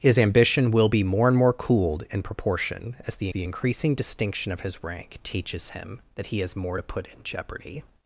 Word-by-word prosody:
His 130 -4 +7
ambition 120 +3 +5
will 110 -1 +5
be 105 -2 +3
more 100 +6 +3
and 125 0 +5
more 125 0 +6
cooled 95 -11 0
in 100 0 -4
proportion 110 +2 -4
as 115 - -5
the 100 - -4
the 90 0 -5
increasing 125 - 0
distinction 105 -6 -2
of 90 - -8
his 95 -1 -8
rank 85 +1 -11
teaches - - -3
him - - -13
that - - -9
he 110 - -5
has 95 -1 -2
more 90 -1 -5
to - - -4
put - - -9
in - - -22
jeopardy. - - -9
105 Hz, 210 wpm, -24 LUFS, 95-120 Hz, -, His